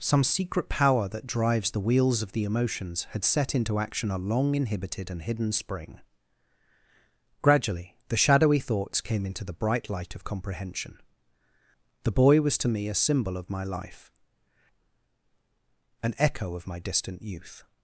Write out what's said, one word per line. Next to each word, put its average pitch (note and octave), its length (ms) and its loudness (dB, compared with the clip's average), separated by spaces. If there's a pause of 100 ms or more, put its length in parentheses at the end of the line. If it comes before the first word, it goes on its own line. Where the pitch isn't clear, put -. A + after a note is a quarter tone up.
Some C#3 200 4
secret - 440 -2
power C3 420 4
that G#2+ 180 -8
drives A#2 440 0
the G#2+ 80 -2
wheels A#2+ 440 4
of G2+ 80 -8
the A2 120 0
emotions G#2 680 -2
had G#2 120 -4
set - 300 0
into A2 240 0
action G#2+ 320 -2
a F#2+ 80 0
long A#2+ 380 0
inhibited G2 560 -4
and F2 100 -6
hidden A2 300 -2
spring. - 500 -6 (1400)
Gradually G#2+ 640 2
the A#2 100 -2
shadowy D3 400 6
thoughts - 420 -2
came G2+ 280 -4
into F#2+ 160 -8
the F2+ 180 -8
bright A2+ 300 0
light F2+ 240 -6
of - 80 -12
comprehension. F#2+ 760 -6 (1040)
The G#2 120 0
boy C#3 240 8
was D3 200 0
to B2 100 0
me G#2 180 0
a G#2 160 -2
symbol G#2+ 320 2
of F#2 140 -8
my F#2+ 160 -4
life. F2+ 440 -8 (1900)
An A#2 160 0
echo G2 380 0
of F2 100 -8
my F2 140 -8
distant F#2 420 -4
youth. - 440 -12 (180)